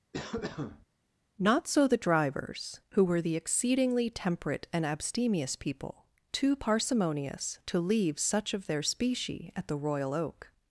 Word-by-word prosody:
Not 250 - +4
so 290 -3 +6
the 240 -2 +4
drivers, 160 - 0
who 195 - +6
were 175 -2 +2
the 170 -2 -1
exceedingly 245 +6 +2
temperate 175 -9 -3
and 165 -2 +1
abstemious 155 - 0
people, 140 -3 -8 0.2
too 280 0 +3
parsimonious 215 - 0
to 180 - 0
leave 175 -4 +1
such 210 +1 +1
of 195 -3 -6
their 155 -6 -2
specie 240 - -1
at 185 - -7
the 150 - -3
Royal 145 -1 -2
Oak. 160 -3 -5
180 Hz, 135 wpm, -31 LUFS, 150-230 Hz, 0.2 s, so